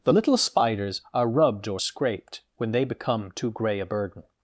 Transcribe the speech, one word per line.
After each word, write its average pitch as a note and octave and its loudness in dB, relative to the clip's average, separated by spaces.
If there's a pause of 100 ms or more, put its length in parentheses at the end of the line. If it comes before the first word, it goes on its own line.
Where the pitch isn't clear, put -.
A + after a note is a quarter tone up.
The B2+ 4
little A3 6
spiders G2+ 0 (120)
are B2 0
rubbed A#2 2
or F#2+ -4
scraped - -4 (160)
when A2+ -4
they B2 2
become A2+ -4
too A#2 -4
grey G#2+ -2
a F#2+ -6
burden. G2+ -6 (200)